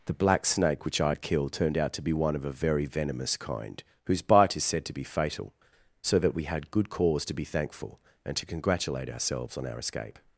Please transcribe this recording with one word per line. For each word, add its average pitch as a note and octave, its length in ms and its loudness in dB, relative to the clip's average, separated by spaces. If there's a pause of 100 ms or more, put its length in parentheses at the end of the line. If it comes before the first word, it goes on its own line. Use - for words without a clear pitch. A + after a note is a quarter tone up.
The F2+ 100 -4
black F#2+ 320 4
snake D#2 360 2
which - 160 -4
I D2+ 120 4
had D2 120 -2
killed C#2+ 300 0
turned D#2 260 0
out D2 160 0
to - 80 -8
be D#2 120 0
one D#2 240 0
of C#2 80 -6
a C#2 80 -4
very D2 320 0
venomous C#2 500 -4
kind, A1 480 -8 (240)
whose F#2 140 2
bite G2+ 340 8
is D2+ 80 -4
said - 220 -2
to - 80 -8
be C2+ 100 -8
fatal, D2 500 -4 (480)
so - 180 2
that D#2 160 2
we D#2+ 100 -4
had D2+ 260 -6
good G#2 180 0
cause D#2+ 360 2
to - 80 -6
be D2 120 -4
thankful, - 540 -6 (260)
and - 120 -6
to - 80 -6
congratulate D#2 640 -2
ourselves B1 480 -4
on C2 100 -6
our A#1 120 -8
escape. A1 400 -8 (180)